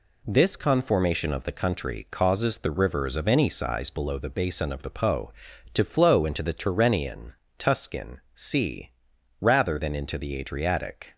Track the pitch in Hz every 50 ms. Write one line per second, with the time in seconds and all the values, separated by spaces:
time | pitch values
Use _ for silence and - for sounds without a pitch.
0 | _ _ _ _ _ 113 98 123 170 196 - - - 151 135 127 - - 110 92
1 | 92 87 85 - - 78 71 65 - - - - - 92 87 - - 65 57 55
2 | 55 _ - - 95 92 98 101 117 117 110 - - 85 73 85 95 92 - 73
3 | 67 65 65 78 78 101 120 151 147 87 - - - 62 58 55 - - - -
4 | 71 71 69 67 67 71 - 95 92 90 - - - 73 67 67 - 76 - -
5 | 117 107 82 62 52 - - - - - - - - - - - 101 - - 156
6 | 170 170 143 92 78 78 71 - 78 80 80 - - 101 87 98 113 123 113 82
7 | 71 64 50 50 57 58 - _ _ _ _ _ - 147 135 - - - - 67
8 | 50 57 64 - _ _ _ - - - - 143 110 76 58 50 50 - _ _
9 | _ _ _ _ _ _ _ _ 92 113 127 139 123 90 78 73 76 76 73 73
10 | 71 - - 73 73 71 69 67 67 - 71 69 78 87 90 76 62 50 - _
11 | - - _